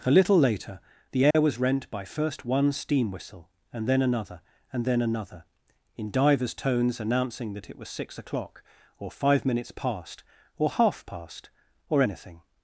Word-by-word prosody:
A 130 - +2
little 190 +5 +7
later 110 - +1 0.3
the 130 +2 +3
air 155 +1 +6
was 150 -6 +2
rent 130 +1 0
by 100 -4 -7
first 155 +6 -4
one 135 +3 +3
steam 135 -6 0
whistle, 95 -2 -13 0.2
and 115 -2 -5
then 130 0 +4
another, 115 -9 -2 0.3
and 120 -3 -3
then 125 -1 +2
another, 110 -8 -4 0.5
in 105 -1 -7
divers 135 -1 +3
tones 120 -2 0
announcing 120 -1 -2
that 100 -3 -11
it - - -16
was - - -11
six - - -8
o'clock, - - -7 0.4
or - - -7
five 140 0 +2
minutes 120 -3 -1
past, 115 - -6 0.4
or - - +3
half - - +1
past, 85 -1 -12 0.4
or - - +4
anything. 85 -1 -3
125 Hz, 170 wpm, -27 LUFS, 105-135 Hz, 0.5 s, little